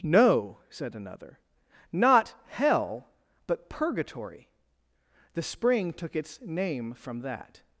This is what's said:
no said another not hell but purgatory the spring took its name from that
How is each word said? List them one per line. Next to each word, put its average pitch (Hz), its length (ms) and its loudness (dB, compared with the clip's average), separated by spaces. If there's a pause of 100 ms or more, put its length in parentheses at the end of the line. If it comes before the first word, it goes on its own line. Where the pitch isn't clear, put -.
no 156 560 4 (100)
said 120 260 -8
another 95 440 -14 (520)
not 226 440 4 (120)
hell 127 600 0 (380)
but - 220 -4
purgatory 139 800 -6 (840)
the 165 80 -4
spring 214 520 0
took - 220 -10
its - 260 -6
name 160 520 -4
from 120 280 -10
that 123 400 -10 (180)